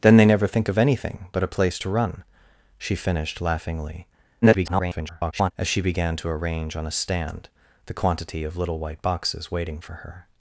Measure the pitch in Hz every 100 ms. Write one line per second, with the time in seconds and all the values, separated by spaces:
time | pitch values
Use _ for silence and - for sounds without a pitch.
0 | 110 113 107 104 101 117 110 98 131 131
1 | - - 90 92 90 - 95 - 95 107
2 | 110 92 - _ _ _ _ _ - 92
3 | - 85 78 - 85 80 - 82 76 80
4 | - _ _ _ 113 104 90 90 90 82
5 | 78 85 82 - 95 - 90 - 90 85
6 | 85 82 85 78 85 82 78 78 78 -
7 | - 90 78 85 - _ _ _ - -
8 | 95 82 85 80 78 87 85 80 78 76
9 | 92 87 - - - 87 85 85 - 82
10 | 80 90 _ _